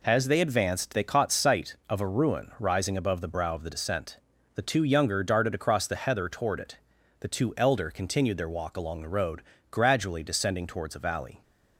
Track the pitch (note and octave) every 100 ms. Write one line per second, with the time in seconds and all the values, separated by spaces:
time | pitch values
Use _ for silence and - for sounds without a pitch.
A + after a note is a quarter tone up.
0 | - B2 C3 D#3 E3+ A#2+ F#2+ F#2 - G#2+
1 | G#2 C#3+ - - D3 A2+ - - - G2+
2 | G2 G#2 D#3 D#2 - - G2+ F#2 F#2+ F#2+
3 | F#2 F#2 E2+ F2 E2+ E2 D#2+ - - E2
4 | - - _ _ _ - - D#3 D3+ C#3+
5 | C#3 G2 F#2 A2 A2+ G2 - G#2+ - G2
6 | - A2 F2+ - A#2 F2+ - - _ _
7 | _ _ G#2+ - A#2+ - B2+ B2 D#2+ -
8 | F#2 D3 C3 F2+ E2 E2 D#2+ F#2+ D#2+ E2
9 | D#2+ G2+ F2+ D#2+ - _ _ - A#2+ C3+
10 | G2 E2+ D#2 E2+ G#2 F2+ F2 F#2 D#2 -
11 | F2 E2 B1 - _ _ _